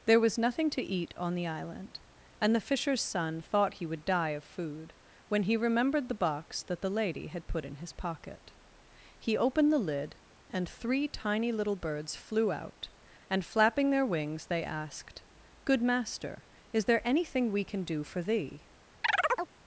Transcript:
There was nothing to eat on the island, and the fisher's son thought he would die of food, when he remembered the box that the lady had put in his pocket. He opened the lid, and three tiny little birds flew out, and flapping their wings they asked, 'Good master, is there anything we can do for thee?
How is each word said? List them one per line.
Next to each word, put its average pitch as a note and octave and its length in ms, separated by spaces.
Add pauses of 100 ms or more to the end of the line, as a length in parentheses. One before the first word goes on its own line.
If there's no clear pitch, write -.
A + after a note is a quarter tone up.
There A3+ 140
was A3+ 180
nothing B3 340
to - 120
eat F3+ 320
on F3 200
the F3 120
island, E3 520 (400)
and A3 160
the A3 60
fisher's C#4 400
son E3 400
thought G3+ 340
he F3 100
would D#3 200
die F3 260
of D3 120
food, D#3+ 500 (340)
when G#3 160
he G#3 120
remembered A#3+ 540
the A#3+ 60
box D#3+ 480
that - 180
the F#3+ 100
lady F#3 380
had E3 180
put - 180
in C#3 120
his D#3+ 160
pocket. - 600 (680)
He A3 180
opened D4 360
the D4+ 60
lid, D3+ 380 (320)
and F3+ 200
three C4+ 380
tiny A3+ 460
little G#3 240
birds D3+ 400
flew A3 340
out, - 380 (400)
and F#3+ 160
flapping A#3 460
their C4+ 160
wings D#3 400
they E3 180
asked, - 580 (420)
'Good C4 180
master, - 640 (260)
is A3 140
there A#3 200
anything B3+ 460
we G3+ 120
can G3 200
do D#3+ 180
for F3 200
thee? F3 480 (960)